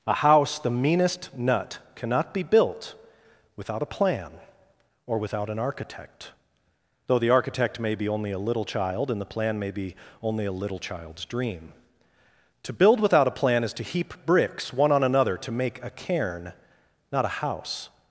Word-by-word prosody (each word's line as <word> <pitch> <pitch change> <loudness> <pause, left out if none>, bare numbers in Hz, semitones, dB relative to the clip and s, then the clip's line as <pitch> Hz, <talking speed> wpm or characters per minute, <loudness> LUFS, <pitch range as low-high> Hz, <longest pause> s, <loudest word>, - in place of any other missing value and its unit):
A - - +3
house 150 0 +6
the 125 -5 -2
meanest 175 +8 +1
nut 125 +1 0 0.2
cannot 120 +2 -2
be 195 - -1
built 225 - +2 0.6
without - - -5
a - - -6
plan 180 - -1 0.7
or 115 -2 -2
without 105 0 -4
an 110 +1 -5
architect, - - -8 0.7
though 125 -1 +3
the 115 0 +1
architect 125 -1 +2
may 110 -2 -1
be 105 -1 -3
only 105 -1 -3
a 95 - -4
little 110 +1 -2
child 100 +6 -2
and 105 -4 -3
the 100 - -8
plan 110 0 -2
may 100 -1 -4
be 95 -2 -7 0.3
only 110 -1 -2
a 100 - -3
little 95 0 -6
child's 85 -4 -9
dream. 115 -10 -6 0.9
To - - -7
build 215 +6 +7
without 175 -10 +6
a - - -3
plan 120 -3 +3
is 110 - -3
to - - -7
heap 175 0 -6
bricks 165 -3 +2
one 145 +3 +4
on 140 -1 +5
another, 130 -7 +3
to 125 - -9
make 125 +1 -3
a 120 - -8
cairn, 105 - -4 0.6
not - - +1
a - - -4
house. - - -5
120 Hz, 175 wpm, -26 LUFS, 105-145 Hz, 0.9 s, build